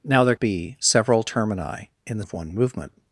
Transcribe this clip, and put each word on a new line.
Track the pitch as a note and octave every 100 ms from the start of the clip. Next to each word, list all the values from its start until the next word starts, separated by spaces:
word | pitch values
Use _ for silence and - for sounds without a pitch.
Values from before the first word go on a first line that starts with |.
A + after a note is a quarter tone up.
Now | - C3+
there | B2+ A#2
be | A2+ F#2 E2+ C3+
several | - A#2 A2+ A2+
termini | A2 A#2+ G#2+ F#2+ D#2+ - - _ -
in | A2
the |
of | G2
one | F2+ D#2+
movement. | F#2+ B2+ F#2+ D2 _ _